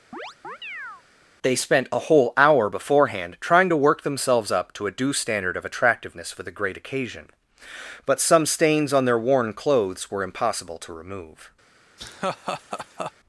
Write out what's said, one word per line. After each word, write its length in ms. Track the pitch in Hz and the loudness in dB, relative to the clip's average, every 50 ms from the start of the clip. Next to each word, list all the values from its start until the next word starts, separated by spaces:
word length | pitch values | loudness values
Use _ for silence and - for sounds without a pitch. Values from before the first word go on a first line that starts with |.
| _ _ - 330 - 932 - _ - - 508 - - - 698 659 - 453 403 - _ _ _ _ _ _ _ _ | _ _ -16 -14 -14 -14 -16 _ -16 -16 -14 -14 -14 -14 -12 -12 -14 -14 -16 -18 _ _ _ _ _ _ _ _
They 120 | - 135 127 | -2 0 0
spent 320 | - - - 160 135 123 - | 0 0 0 0 0 0 0
a 80 | - 120 | -4 -6
whole 360 | - - 160 147 123 117 - | 2 4 6 6 6 4 4
hour 320 | - 143 151 156 127 107 | 6 6 8 8 6 4
beforehand 680 | 101 92 95 - - 143 147 143 120 110 98 87 87 87 _ | 2 -2 -6 -2 2 4 4 4 4 2 -6 -8 -8 -10 _
trying 300 | - - 170 175 190 | 0 4 4 4 4
to 100 | 185 170 | 4 2
work 240 | 147 135 147 160 - | 2 4 2 2 0
themselves 500 | - 151 143 131 - 131 123 117 104 98 | -4 -6 -4 -4 0 2 2 2 2 0
up 220 | 110 90 90 - _ | -2 -2 -2 -4 _
to 140 | - 104 | -6 -6
a 40 | 98 | -6
due 220 | 92 - 131 139 - | -2 -2 -2 -2 -2
standard 420 | - - - 110 104 92 92 85 | -2 -4 -2 -2 -2 -2 -2 -4
of 100 | 90 85 | -4 -8
attractiveness 640 | 95 - - 131 120 110 - - - - 90 85 - | -8 -4 2 2 2 2 2 -4 -14 -14 -12 -14 -12
for 120 | - - 92 | -12 -12 -12
the 80 | 98 | -12
great 260 | 87 - 104 95 90 | -8 -6 -6 -6 -6
occasion; 520 | 85 - - 131 135 127 107 - 82 73 - _ _ _ _ _ _ - - - - - - - - _ | -8 -12 -8 -6 -6 -6 -6 -10 -14 -18 -20 _ _ _ _ _ _ -20 -20 -18 -16 -16 -16 -18 -8 _
but 120 | - 135 - | 0 0 2
some 280 | - - 175 160 156 | 4 4 4 4 4
stains 440 | - - - 165 156 151 151 151 135 | 2 0 2 2 2 4 2 0 2
on 140 | 139 135 131 | 2 2 2
their 140 | 123 120 117 | 2 0 0
worn 340 | 113 127 139 131 117 110 104 | 2 2 2 2 2 -2 -6
clothes 560 | - - 151 143 123 101 95 92 - - - | -4 0 2 2 2 2 0 -4 -8 -10 -8
were 140 | 107 98 95 | -6 -6 -6
impossible 560 | 92 - - 127 113 101 - 95 85 82 80 | -6 -4 -2 -2 -2 -2 -4 -10 -10 -14 -14
to 140 | - - 85 | -12 -14 -14
remove. 580 | 82 82 92 98 98 85 78 73 _ - - _ _ _ _ _ _ _ _ _ - - - - - - 185 - - - - - - - - - - - _ _ - - - _ _ _ | -14 -12 -12 -12 -12 -12 -16 -20 _ -20 -20 _ _ _ _ _ _ _ _ _ -20 -18 -18 -12 -6 -6 -6 -6 -6 -8 -10 -10 -10 -10 -14 -14 -14 -14 _ _ -10 -10 -10 _ _ _